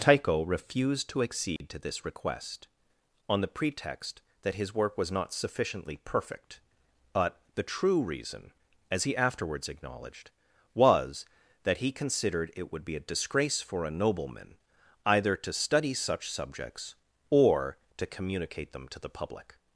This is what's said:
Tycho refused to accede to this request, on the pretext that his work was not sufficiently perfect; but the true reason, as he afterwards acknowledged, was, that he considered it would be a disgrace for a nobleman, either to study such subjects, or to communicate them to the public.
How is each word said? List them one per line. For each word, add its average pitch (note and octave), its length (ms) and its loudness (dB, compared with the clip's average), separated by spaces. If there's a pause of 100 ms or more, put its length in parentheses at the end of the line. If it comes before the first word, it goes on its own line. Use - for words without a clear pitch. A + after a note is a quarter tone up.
Tycho C3+ 420 6
refused B2+ 680 0
to C3+ 120 -2
accede - 480 -4
to D#2+ 100 -10
this - 240 -6
request, - 640 -6 (640)
on G2 120 4
the - 140 -4
pretext - 680 -6 (180)
that F#2+ 140 -2
his G2 180 -4
work G#2+ 240 2
was F2+ 140 -2
not F#2 200 -2
sufficiently - 680 -6
perfect; - 640 -6 (540)
but F2+ 260 2 (140)
the - 160 -4
true F#3 320 2
reason, A#1 500 -6 (380)
as F#2+ 140 0
he C#3 120 0
afterwards F2+ 540 -2
acknowledged, B1 640 -12 (420)
was, E2+ 540 4 (340)
that F#2 160 2
he C3 140 -2
considered F2+ 640 -2
it F2 180 -8
would D#2 100 -8
be D#2+ 120 -6
a C#2+ 140 -10
disgrace C#3 520 0
for F2 240 -4
a D#2 60 -4
nobleman, D#2 640 -2 (500)
either G#2 300 6
to - 180 -6
study D3 400 0
such - 380 -4
subjects, - 640 -10 (340)
or D#2+ 480 6 (200)
to F#2+ 100 -4
communicate F#2 640 -6
them C2 160 -12
to - 100 -14
the D2+ 120 -12
public. - 500 -12 (160)